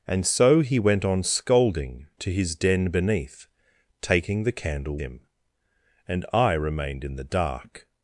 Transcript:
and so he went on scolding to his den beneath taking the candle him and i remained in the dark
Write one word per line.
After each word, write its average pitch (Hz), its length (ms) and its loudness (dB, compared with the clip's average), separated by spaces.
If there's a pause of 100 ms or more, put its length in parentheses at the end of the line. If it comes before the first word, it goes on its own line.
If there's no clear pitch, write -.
and 92 180 0
so 139 360 6
he 131 180 0
went 104 260 4
on 95 180 0
scolding 76 840 0 (120)
to - 120 -4
his 90 240 -2
den 92 340 2
beneath 90 580 -2 (540)
taking 101 420 0
the 120 80 0
candle 73 480 -6
him 64 240 -10 (880)
and 92 260 -4
i 110 200 2
remained 76 500 -4
in 67 120 -8
the 65 80 -10
dark 69 640 -6 (160)